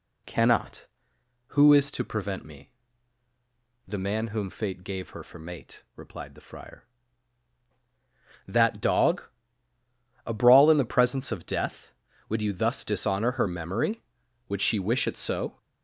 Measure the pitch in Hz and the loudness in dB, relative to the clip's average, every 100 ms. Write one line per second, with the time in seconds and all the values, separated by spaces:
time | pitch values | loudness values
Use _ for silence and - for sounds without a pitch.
0 | _ _ - - 117 117 - - - _ | _ _ -8 0 2 2 -2 -16 -20 _
1 | _ _ _ _ _ - 147 147 139 - | _ _ _ _ _ 4 6 6 2 -6
2 | - 110 95 95 - 71 - _ _ _ | -4 -4 -4 -6 -8 -16 -18 _ _ _
3 | _ _ _ _ _ _ _ _ - 101 | _ _ _ _ _ _ _ _ -8 -4
4 | 98 107 110 107 98 - 101 95 95 95 | -2 -2 -2 -4 -6 -4 -6 -6 -8 -8
5 | 90 85 80 87 80 85 - - _ - | -8 -12 -12 -12 -10 -10 -12 -20 _ -18
6 | 76 87 71 71 - 73 - - _ _ | -12 -10 -12 -14 -14 -12 -12 -16 _ _
7 | _ _ _ _ _ _ _ _ _ _ | _ _ _ _ _ _ _ _ _ _
8 | _ _ _ - - 107 113 107 107 95 | _ _ _ -20 -4 2 2 2 0 4
9 | 127 185 - _ _ _ _ _ _ _ | 2 0 -10 _ _ _ _ _ _ _
10 | _ _ - 107 120 131 151 156 120 - | _ _ -8 4 8 8 8 4 2 2
11 | 123 135 - 98 - 87 117 - - _ | 2 0 -4 -6 -4 -4 -4 -6 -20 _
12 | _ _ _ 110 107 95 113 - - 104 | _ _ _ -2 -2 0 -2 -2 -2 0
13 | 110 98 113 123 101 87 82 101 160 226 | 0 0 -2 0 -2 -2 -4 -2 -2 -4
14 | _ _ _ _ _ 101 - 104 92 123 | _ _ _ _ _ -2 -2 -2 0 0
15 | - - - 90 113 _ _ _ | -2 -2 -4 -2 -4 _ _ _